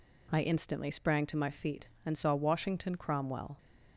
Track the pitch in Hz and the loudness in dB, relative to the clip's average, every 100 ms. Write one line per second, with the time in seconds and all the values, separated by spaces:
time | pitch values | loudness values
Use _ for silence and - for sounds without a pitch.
0 | - - - 160 - 165 - 156 143 - | -20 -20 0 0 2 0 0 -4 -2 0
1 | - 151 147 151 143 143 156 143 - - | 2 2 2 0 -2 -2 -6 -6 -12 -8
2 | 160 156 156 143 147 165 - 185 185 175 | -4 0 2 4 2 2 0 -2 -4 -4
3 | - 143 135 131 - 143 - - - | -2 -2 -2 -4 -6 -12 -18 -20 -20